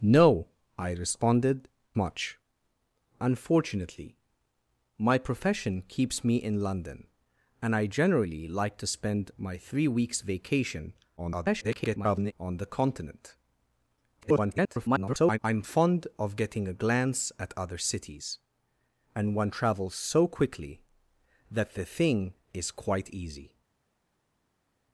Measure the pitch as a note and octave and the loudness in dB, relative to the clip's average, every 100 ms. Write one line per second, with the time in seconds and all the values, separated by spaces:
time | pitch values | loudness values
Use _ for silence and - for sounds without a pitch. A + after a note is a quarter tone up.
0 | G#2+ C#3 E3+ A2 - _ _ - F2+ F2 | 8 8 8 6 -2 _ _ -8 -4 -4
1 | F2+ - A#2 A#2+ C3 C3+ - _ _ A2 | -4 0 4 4 4 0 -6 _ _ -2
2 | F2 - - - _ _ _ _ _ _ | -2 -4 -10 -10 _ _ _ _ _ _
3 | _ _ B2 B2 - E3 D#3 G2+ F2 - | _ _ 0 0 2 2 2 -6 -6 -10
4 | D2+ _ _ _ _ _ _ _ _ - | -16 _ _ _ _ _ _ _ _ 0
5 | A2 B2+ C3 A#2+ G3+ G#3 - F#2 - - | 2 2 0 -2 -2 -2 -2 -4 -6 -2
6 | B2+ - A#2 A#2 G#2+ G#2 G2+ F#2+ D#2+ B1+ | -2 0 0 0 0 -2 -2 -4 -6 -12
7 | - _ _ _ _ _ A2+ A2 G#2 A2+ | -18 _ _ _ _ _ -2 0 0 2
8 | F3+ D#3+ F#2+ D#2 E2 F#2 G#2 - G2+ - | 2 4 0 -4 -6 -2 -2 -4 -8 -4
9 | G#2+ G#2 G2 - F#2+ F2+ - C3+ D3+ A#2+ | -2 -2 -4 -8 -10 -10 -6 0 2 2
10 | A#2+ - G2 F#2 - C#3+ B2 - E2 - | 0 -2 -4 -6 0 0 0 -6 -10 -14
11 | _ - E2+ E2+ F#3 G#3 G#2+ A#2 A#2 G#2 | _ -8 -4 -2 -2 -2 -2 -2 -2 0
12 | G#2 G2 G2+ - F#2 F2+ G2 - C3+ - | 0 0 -2 -4 -6 -6 -6 0 0 0
13 | D2 - - _ _ _ _ _ _ _ | -10 -12 -20 _ _ _ _ _ _ _
14 | _ _ - D3 G#2 - G3 B2 A#2 B2+ | _ _ 2 2 4 0 0 -2 0 0
15 | G2 - E3 A2 A2 A2 F#2+ D#3+ E3+ F3 | 0 2 4 4 2 0 0 2 4 2
16 | - - G#2 G#2 G#2+ A2 F#2+ F#2 A2 A#2+ | -2 -6 -4 -2 -4 -2 -6 -2 0 2
17 | C3 B2 - - F2+ - F2+ F2 - G#2 | 0 -2 -6 -8 -10 -6 -8 -6 -4 -6
18 | - D2 - - _ _ _ _ _ _ | -8 -14 -12 -14 _ _ _ _ _ _
19 | _ A2 G#2 G#2 G#2 - A#2+ G2+ F#2 - | _ -2 0 0 0 0 0 0 -4 -6
20 | - D#3+ F3 - C#3 - D2 D2+ _ _ | 0 4 2 2 -2 -2 -12 -14 _ _
21 | _ _ _ _ _ G#2+ G#2 - F2+ - | _ _ _ _ _ -4 -2 -4 -8 0
22 | E3 A#2 F#2 - _ F#2 - - - G2 | 2 2 -2 -8 _ -8 -8 -6 -2 -2
23 | - F#2+ E2+ C#2+ C#2 _ _ _ _ _ | -2 -10 -10 -12 -18 _ _ _ _ _
24 | _ _ _ _ _ _ _ _ _ | _ _ _ _ _ _ _ _ _